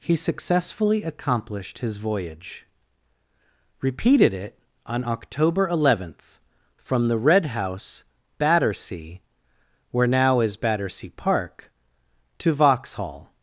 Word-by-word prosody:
He 170 - +1
successfully 180 +6 0
accomplished 120 - -4
his 110 -5 -4
voyage, 95 -6 -7 1.2
repeated 135 - +4
it 95 +1 -9 0.3
on 120 +2 -3
October 155 +10 0
eleventh, 135 - 0 0.4
from 120 -2 -1
the 115 - +2
Red 155 - +5
House, 95 -7 -4 0.3
Battersea 95 - 0 0.7
(where 125 0 +2
now 130 0 +4
is 110 -3 0
Battersea 100 -2 -3
Park), - - -3 0.7
to 165 - +3
Vauxhall. 130 - +1
120 Hz, 100 wpm, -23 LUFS, 100-155 Hz, 1.2 s, Red